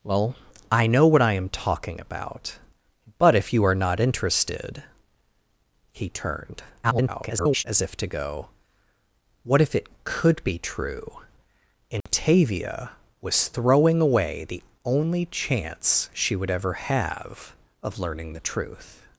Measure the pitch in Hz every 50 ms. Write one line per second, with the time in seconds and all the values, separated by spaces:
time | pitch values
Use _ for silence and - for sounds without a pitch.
0 | _ 104 98 101 104 120 127 - - - - - - _ 113 117 117 117 117 131
1 | 156 165 156 143 123 113 101 95 92 95 - - - 98 82 - - - 82 82
2 | 82 - 82 80 - - - - - - - - - _ _ _ _ _ _ _
3 | _ - _ _ 170 170 127 101 - - - 113 101 95 95 95 95 90 90 98
4 | 113 131 127 - - 90 - - - - - - - - - 147 - - _ _
5 | _ _ _ _ _ _ _ _ _ _ _ _ _ _ _ _ _ _ _ -
6 | 104 90 _ - - 82 73 - - - - - - - - _ - 120 127 127
7 | 131 120 - - - - - - - 151 135 - - - 107 - 92 - - -
8 | 104 92 - 76 71 71 73 73 - - _ _ _ _ _ _ _ _ _ _
9 | _ _ _ _ _ _ _ _ _ 117 131 143 156 - - - - - - _
10 | _ - - - - 165 160 - - - 87 85 - - - - 67 69 69 -
11 | - - - - - _ _ _ _ _ _ _ _ _ _ _ _ _ - 110
12 | - - - - - - 165 185 165 117 101 82 - - - - 127 - - _
13 | _ _ _ _ - 92 - - - - - 123 117 123 135 147 156 165 165 165
14 | 160 143 127 107 87 78 78 80 80 - - - - _ _ _ _ 123 127 143
15 | 156 165 175 175 175 - - - - - 139 107 80 - - - - - - -
16 | - - - - - - 107 90 95 90 90 90 95 92 87 - - - 135 127
17 | 92 78 78 - - - - - - - - _ _ _ _ _ - 110 95 -
18 | 92 82 78 80 82 80 78 82 - - - 107 82 - - - - - - -
19 | - _ _